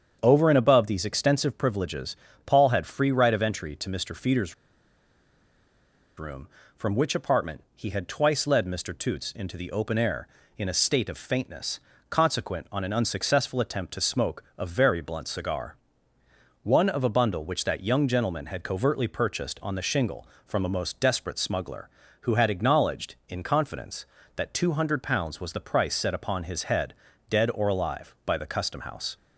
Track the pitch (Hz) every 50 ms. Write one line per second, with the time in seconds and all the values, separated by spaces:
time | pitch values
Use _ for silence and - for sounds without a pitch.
0 | _ _ _ _ - 120 139 147 160 160 147 131 113 143 135 123 107 107 107 90
1 | 95 107 - - - 143 143 135 - 143 - - - 127 101 101 92 80 80 69
2 | 65 - - _ - - _ _ _ - 143 139 143 131 120 95 82 - - -
3 | 139 139 131 123 123 117 113 98 110 107 98 - - 78 73 - - 95 92 90
4 | - - - - - 123 135 123 98 85 - _ _ _ _ _ _ _ _ _
5 | _ _ _ _ _ _ _ _ _ _ _ _ _ _ _ _ _ _ _ _
6 | _ _ _ - 78 76 69 67 71 - _ - - - _ _ - 104 101 113
7 | 151 143 - 165 - - 139 117 80 82 76 - _ _ _ _ - 104 90 101
8 | 90 - - - 147 151 151 - - 147 143 120 95 92 90 87 - - 87 -
9 | - 123 95 71 - - - 113 101 85 - 85 90 80 82 104 110 - 110 110
10 | 117 104 76 62 - _ _ - _ _ _ - 104 92 87 - - - 151 131
11 | 107 - 80 - - - 131 131 - - 82 64 - - - - _ _ _ _
12 | _ _ - - 160 156 - 120 - - 92 82 71 - - 98 95 92 104 117
13 | 117 - - 98 - - 143 139 - - - 127 113 - - 101 90 - - 95
14 | - - - 127 113 87 80 - _ _ _ - 95 87 85 107 135 131 92 85
15 | 76 - 82 80 - - - 90 85 90 78 69 58 - - _ _ _ _ _
16 | _ _ _ _ _ _ _ _ _ _ _ _ _ 104 120 156 190 202 - 143
17 | 131 120 104 123 123 110 87 80 78 82 92 - - - 82 71 90 104 123 143
18 | 147 127 123 123 117 95 82 80 71 - 95 90 - - 95 95 113 139 147 -
19 | 123 107 - - 120 101 - - 71 - - - - 101 95 95 90 - - 143
20 | 127 95 69 55 - - - - _ _ - 101 95 90 98 92 87 - - _
21 | - 131 123 - _ - - - - - 101 92 90 - 65 50 - - _ _
22 | - - _ _ - 123 110 113 117 107 101 87 104 127 147 156 117 85 69 -
23 | - - - _ _ - 90 90 90 - 143 151 151 - - 65 53 50 - -
24 | - _ _ - - _ _ - 87 - - - 175 175 147 151 160 147 151 131
25 | - - 135 101 85 80 78 - 92 85 - 92 - - - 135 98 78 - -
26 | - 101 87 - - - 98 92 85 82 90 82 - - 123 87 76 65 - _
27 | _ - _ _ _ _ 110 107 113 113 - 101 104 101 98 92 87 78 71 -
28 | - - _ _ _ - 85 80 78 - - 104 92 - - 73 - - - -
29 | - - - _ _ _ _